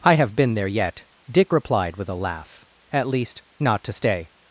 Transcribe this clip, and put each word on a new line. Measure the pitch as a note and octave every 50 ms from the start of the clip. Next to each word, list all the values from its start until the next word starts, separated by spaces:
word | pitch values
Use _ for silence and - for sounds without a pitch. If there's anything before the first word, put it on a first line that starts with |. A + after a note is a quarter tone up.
| -
"I | F3 E3
have | D3+ C#3+ G#2 G#2
been | D3 C#3 B2 A2+
there | G#2+ G2
yet," | G2 G2+ A2 G2 E2+ - - - _ _ _ _ -
Dick | A#2 F3+ F#3+ -
replied | E3+ D3+ - - B2+ G#2 F#2 E2+ E2+
with | G2 G2 F2+
a | F#2
laugh; | F2+ F#2+ F#2 E2+ D#2+ D#2 - - - - _ _ _ _ _
"at | - C#3+ B2
least, | C3 C3+ B2+ A#2+ - - - _ _ _ _
not | D3 B2+ G#2+ G2+
to | - -
stay. | G#2 - - A#2 G2 F2 D#2+ - _ _ _ _